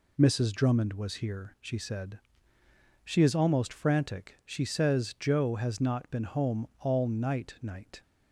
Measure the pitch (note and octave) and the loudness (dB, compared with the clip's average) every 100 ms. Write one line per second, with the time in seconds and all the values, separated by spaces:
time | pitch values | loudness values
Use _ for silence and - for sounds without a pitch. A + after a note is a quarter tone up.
0 | _ - C#3 - A#2+ G2+ C3 A#2+ G#2+ G2+ | _ 4 4 4 0 2 2 4 0 -4
1 | G2+ - A2 G2 F#2+ _ - A2 - G2+ | -8 -6 -6 -6 -12 _ -10 -8 -6 -8
2 | F#2+ G#2 _ _ _ _ _ _ _ _ | -8 -14 _ _ _ _ _ _ _ _
3 | - F3 D3+ D#3+ D#3+ C#3 A#2 - D3+ D3 | -2 4 6 6 4 4 0 -2 2 2
4 | C#3 F#2+ - - - - C3 - D3+ C3+ | 0 -8 -12 -20 -12 -4 -4 0 2 2
5 | A2+ - C#3 D3 C3 A2+ A#2+ G#2 C3 B2 | -2 -4 0 2 2 -2 -4 -2 -2 -2
6 | - A#2+ G#2+ D3 C3+ A2 A2+ _ C#3 C3 | -6 -6 -4 -2 0 -2 -6 _ -2 0
7 | B2 A2 B2 C3+ - - A2 F#2 - - | 0 -2 -2 -4 -6 -10 -10 -10 -14 -20
8 | _ _ _ | _ _ _